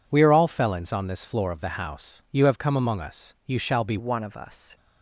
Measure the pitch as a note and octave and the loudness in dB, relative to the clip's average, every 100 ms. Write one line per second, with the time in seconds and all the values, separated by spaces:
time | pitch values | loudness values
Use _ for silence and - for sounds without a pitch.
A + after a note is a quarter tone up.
0 | _ D3 D#3 D3+ E3 - A#2 F2 F2 G2+ | _ 6 8 8 4 2 0 0 -4 -4
1 | F#2+ F#2 - A2+ F#2 E2 F#2 - E2 C#2+ | -4 -6 -4 -2 -2 -4 -6 -6 -8 -8
2 | - - _ C#3 C#3 A#2+ D3+ C#3 B2 G2+ | -12 -14 _ 2 2 2 -2 0 0 -2
3 | C#2+ - - _ - B2+ - B2 G#2+ G#2+ | -6 -10 -12 _ -6 -4 0 -2 0 -4
4 | A#2+ A#2+ G#2 - - - - - _ _ | -2 -4 -6 -12 -12 -10 -10 -14 _ _